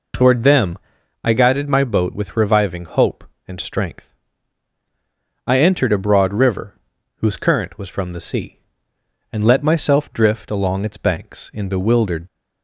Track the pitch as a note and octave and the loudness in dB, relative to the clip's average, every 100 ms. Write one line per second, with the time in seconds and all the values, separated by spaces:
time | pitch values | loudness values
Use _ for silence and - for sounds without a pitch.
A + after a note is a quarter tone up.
0 | _ - B2+ B2 B2 C#3+ F#2 E2+ _ _ | _ 2 2 4 4 4 0 -6 _ _
1 | _ _ A#2 A2+ B2+ C3+ C#3+ C#3 C3 G2 | _ _ -2 2 2 2 0 0 0 0
2 | F2+ F#2+ G2+ - G#2 G#2+ G#2 F2 F2 - | -2 -4 -4 -2 2 2 2 -4 -4 2
3 | A#2 - - _ - F#2 - - F#2 - | 2 0 -20 _ -14 -12 -6 -4 -4 -8
4 | _ _ _ _ _ _ _ _ _ _ | _ _ _ _ _ _ _ _ _ _
5 | _ _ _ _ - B2+ E3 F#3 B2 G2+ | _ _ _ _ -2 2 2 2 0 0
6 | G#2 G2+ F#2+ G2+ B2+ F#2+ G2+ _ _ _ | 2 2 2 2 0 0 -10 _ _ _
7 | _ _ A2 - - C#3 F#2+ - G2 - | _ _ -2 0 0 0 -4 -10 -8 -6
8 | F2+ F2 - A#2 - _ _ _ _ _ | -6 -8 -6 -6 -6 _ _ _ _ _
9 | _ _ _ A2 A2 C3 D3 E3 - C#3 | _ _ _ 0 2 2 2 0 2 0
10 | - - A2 G#2+ - G2+ F#2+ F#2+ G#2+ - | 0 0 0 0 -6 -2 -2 -2 -6 -2
11 | G2+ E2+ - - - G#2+ G2 F#2+ G2 A#2+ | -4 -4 -10 -20 -14 -8 -4 -2 0 0
12 | G#2 E2 F2 _ _ _ | 0 -4 -8 _ _ _